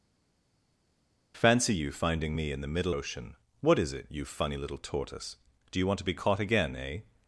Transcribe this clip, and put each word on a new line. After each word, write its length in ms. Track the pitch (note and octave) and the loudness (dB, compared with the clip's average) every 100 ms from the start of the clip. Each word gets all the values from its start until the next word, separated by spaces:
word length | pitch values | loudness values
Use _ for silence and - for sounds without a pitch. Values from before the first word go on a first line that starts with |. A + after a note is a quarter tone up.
| _ _ _ _ _ _ _ _ _ _ _ _ _ - | _ _ _ _ _ _ _ _ _ _ _ _ _ 4
Fancy 380 | A#2 A#2+ B2 F#2 | 6 6 4 2
you 160 | C#2+ | 0
finding 460 | - E2+ E2 D#2 D#2+ | 0 0 2 0 -2
me 160 | D2+ | -2
in 100 | C#2 | -4
the 80 | C#2+ | -2
middle 240 | E2 F2+ | 0 0
ocean! 460 | C#2+ C2+ - A#1 - _ _ | -2 -4 -10 -12 -16 _ _
What 180 | D3 E3 | 2 4
is 140 | D2+ | 2
it, 140 | C2+ - | -4 -8
you 140 | D2 | -8
funny 320 | C#2 - D#2 C#2+ | -8 -2 -2 -2
little 220 | C#2 C#2+ | -6 -8
tortoise? 580 | - C#2+ C2+ - - - _ _ _ | -6 -4 -4 -8 -12 -14 _ _ _
Do 80 | F#2 | 0
you 80 | F#2 | 2
want 120 | G2 | 0
to 100 | F#2 | -2
be 60 | |
caught 260 | E2+ G#2 G2 | 0 0 2
again, 380 | G2+ A2 D2+ B1+ | 2 2 2 -4
eh 220 | C2 E2 - _ | -6 -8 -12 _